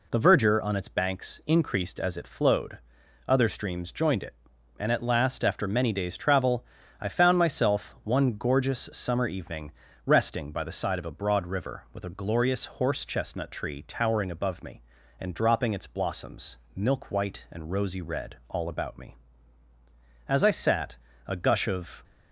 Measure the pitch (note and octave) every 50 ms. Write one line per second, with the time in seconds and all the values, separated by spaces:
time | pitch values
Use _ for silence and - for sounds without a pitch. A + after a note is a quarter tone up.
0 | _ _ - A#2 A2+ E3+ F#3+ - A2+ G#2+ G#2+ A2 - G#2 G#2 G2 - - - G#2
1 | F#2 F#2+ F#2+ - - - - - _ - D#3+ E3+ D#3 - - - F2+ - - -
2 | - F#2 F2 E2+ - - - - D3 C#3 A2 E2 A#1 - - - - _ _ _
3 | _ _ _ _ _ - C3 B2+ A#2+ G#2 - - - F#2+ F2+ F2+ F2 E2+ - -
4 | D#3 D#3 C3+ G2 - - _ _ _ - _ _ _ _ _ - G#2 A2+ A#2+ A2+
5 | A#2+ A#2+ A#2+ A#2+ B2+ B2+ - - - G#2 - - G#2 G2 G2+ A#2+ C3 A#2 G2+ G2
6 | F2+ F2+ - - - D3 C#3+ C#3 B2+ B2+ B2 B2 - _ - - - - - _
7 | - G2+ - - F3+ F3 F3+ F3+ E3+ D#3+ - - B2 G#2 G#2 G#2 - - - -
8 | - G#2 A#2 C#3 C#3 C3 A2 G#2 - A#2+ C3 C3+ B2 C3+ C3 - - - - -
9 | - - B2 B2 B2 F2+ F2 F#2+ E2+ - E2 D#2 D2+ D2+ - - - - - _
10 | _ C3+ D3+ C3+ - - - F2 D2+ C#2+ D2 E2 D#2+ F2+ F2+ - - G2+ F#2+ F#2
11 | E2+ E2+ D2 - G#2 G#2 G#2 G2+ F2 F2 F#2+ F#2 E2 B1+ A#1 - - - - -
12 | - F2+ F2 - G2 G2+ A2 A#2+ A#2+ B2+ C3 - - - - - B2+ C3 C#3 -
13 | - - - - F2 - - F#2 D#2+ - - - - D#2+ C#2+ C#2+ - - - -
14 | A#2 A2+ A2+ G#2+ G2 F#2 F2 E2 G2+ G2 F2 - - - - - - _ _ -
15 | _ - _ - - F2+ F2 - A2 A2+ A#2 - B2+ A2+ G#2 F#2+ - - _ F#2+
16 | F#2+ E2+ - - - B1 A#1+ - - - - - _ _ - F#2+ G2+ A#2+ C#3 C3
17 | - - - G2+ G2+ G2+ F#2 - - - - E2+ D#2+ D#2 F2+ G2 G#2 F#2+ F2+ F#2
18 | E2+ D#2+ D#2+ C#2+ A#1 G#1+ - - - - - F2+ E2 E2+ D#2+ E2+ D#2+ C2 - -
19 | C2 A1 - - - - _ _ _ - _ _ _ _ - _ _ _ _ -
20 | _ _ - - - - C#3 C#3 F3 G#3+ F#3+ - - C#3+ G2+ E2 D2 - - -
21 | - - - - - - G2 F2 - G#2 G2+ G2+ - A2 F#2+ F#2 F2 - - -
22 | - - _ _ _ _